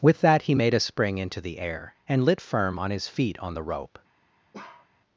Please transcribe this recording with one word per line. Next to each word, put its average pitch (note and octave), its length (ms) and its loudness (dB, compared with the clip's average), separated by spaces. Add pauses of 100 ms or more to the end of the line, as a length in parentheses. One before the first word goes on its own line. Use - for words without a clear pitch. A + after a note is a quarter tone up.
With D#3 180 6
that D#3 220 4
he D3 120 2
made A#2 180 4
a A#2 80 4
spring G2+ 380 -2
into F#2 240 -6
the F2 180 -10
air E2+ 340 -8 (140)
and C3+ 160 2
lit F3 160 2
firm F#2+ 380 -2
on F#2+ 160 -4
his G2 160 -6
feet A#2 320 -4
on F2 160 -8
the D#2 100 -6
rope. D2+ 340 -8 (1200)